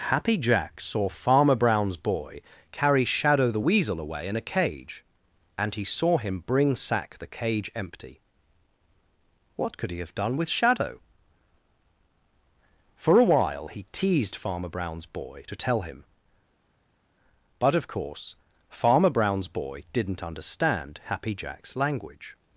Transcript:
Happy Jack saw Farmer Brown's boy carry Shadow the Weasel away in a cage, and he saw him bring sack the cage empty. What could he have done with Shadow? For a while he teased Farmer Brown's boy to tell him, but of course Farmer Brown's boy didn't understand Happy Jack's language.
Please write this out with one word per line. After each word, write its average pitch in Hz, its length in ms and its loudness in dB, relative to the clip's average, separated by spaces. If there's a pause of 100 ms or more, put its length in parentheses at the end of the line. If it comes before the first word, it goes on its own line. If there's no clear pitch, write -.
Happy 160 280 0
Jack 110 460 0
saw 104 260 -2
Farmer 135 480 4
Brown's 107 400 2
boy 78 440 -4 (340)
carry 139 320 2
Shadow 139 440 2
the 107 120 0
Weasel 117 420 2
away 76 260 -8
in 101 80 -4
a 113 140 -6
cage, 85 560 -4 (500)
and 104 200 -4
he 104 100 -4
saw 170 320 0
him 95 300 -4
bring 135 280 2
sack - 440 -4
the - 80 -12
cage 113 480 -4
empty. - 480 -10 (1300)
What - 220 -4
could 107 140 -4
he 87 80 -6
have 85 160 -10
done 110 200 0
with 165 140 -2
Shadow? 226 520 2 (1900)
For 180 240 6
a 247 60 8
while 80 420 2
he 101 260 -10
teased 170 420 2
Farmer 87 340 -4
Brown's 82 360 -6
boy 69 420 -10
to - 100 -10
tell 120 240 0
him, 76 240 -12 (1500)
but 139 160 4
of 170 140 0
course - 480 -8 (320)
Farmer 147 420 4
Brown's 101 380 0
boy 69 340 -8 (100)
didn't 95 300 -2
understand 80 840 -4
Happy 104 280 -4
Jack's - 400 -10
language. - 640 -4 (180)